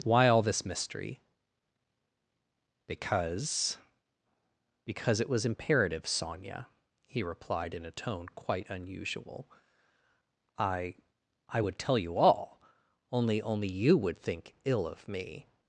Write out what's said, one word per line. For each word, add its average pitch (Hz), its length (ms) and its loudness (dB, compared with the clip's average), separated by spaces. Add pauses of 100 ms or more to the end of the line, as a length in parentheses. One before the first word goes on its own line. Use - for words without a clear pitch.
Why 120 240 8
all 113 140 8
this 104 240 0
mystery?" - 560 -8 (1700)
"Because - 880 -2 (1080)
because 107 340 0
it - 100 0
was 117 160 0
imperative, 104 640 2
Sonia," 87 600 -6 (380)
he - 160 -6
replied 85 520 -4
in 85 120 -10
a 82 60 -10
tone 87 380 -6
quite - 400 -6
unusual. 92 800 -10 (1080)
"I 90 380 -2 (520)
I 117 140 0
would 98 180 0
tell 131 200 0
you 85 200 -2
all, - 440 4 (500)
only 113 300 2
only 104 260 -2
you 107 300 4
would 92 200 -2
think - 460 -6
ill 110 240 0
of - 200 -12
me. 92 420 -10 (180)